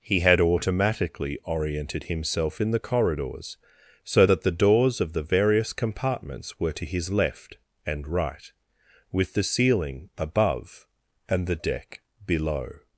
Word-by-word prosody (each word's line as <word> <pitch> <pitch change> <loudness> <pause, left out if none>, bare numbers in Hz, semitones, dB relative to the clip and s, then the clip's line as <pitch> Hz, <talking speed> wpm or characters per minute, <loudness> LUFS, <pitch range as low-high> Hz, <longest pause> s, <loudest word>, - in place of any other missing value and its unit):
He 95 -4 +1
had 90 0 +7
automatically 85 -3 0
oriented 75 -3 -4
himself 80 +1 -2
in 110 0 0
the 115 - +1
corridors 120 +1 -2 0.5
so - - +6
that 95 -3 +5
the 95 - +2
doors 110 +8 +4
of 80 - -1
the - - -2
various 105 +7 +3
compartments 115 - -5
were - - -1
to - - -7
his 90 0 -4
left 100 0 -1 0.3
and 75 -1 -5
right, 80 -3 -4 0.6
with 95 -1 -1
the 100 - +1
ceiling 95 - +1
"above" 100 +7 -1 0.4
and 90 -2 0
the 90 -2 -1
deck - - -6 0.2
"below." 80 -6 -3
90 Hz, 140 wpm, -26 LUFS, 80-105 Hz, 0.6 s, had